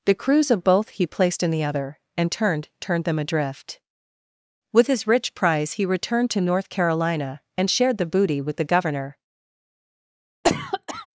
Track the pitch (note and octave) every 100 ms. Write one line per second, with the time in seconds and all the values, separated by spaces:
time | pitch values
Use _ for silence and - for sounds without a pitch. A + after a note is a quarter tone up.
0 | - G3 - D4 D4 G#3 F#3+ F#3 A3 -
1 | F3 - F3+ - E3+ D#3+ D3+ C#3+ C#3 D3
2 | _ - E3+ - G#3+ D#3 D#3 _ - E3+
3 | E3 D#3 D3+ D#3+ C#3 C3+ - - _ _
4 | _ _ _ _ _ _ _ A3 A#3+ B3+
5 | G#3+ A#3+ - - F3+ D#3 D3+ - F#3 F#3
6 | - A#3 B3 G#3 F3+ F#3 - - E3+ E3
7 | E3 D#3+ C#3 C3+ _ - F#3+ - B3+ A3+
8 | E3+ F#3 G3 C#3+ C#3 D3+ D3+ F3+ E3+ C#3+
9 | C#3 - _ _ _ _ _ _ _ _
10 | _ _ _ _ F4 - - F#4 - C6+
11 | -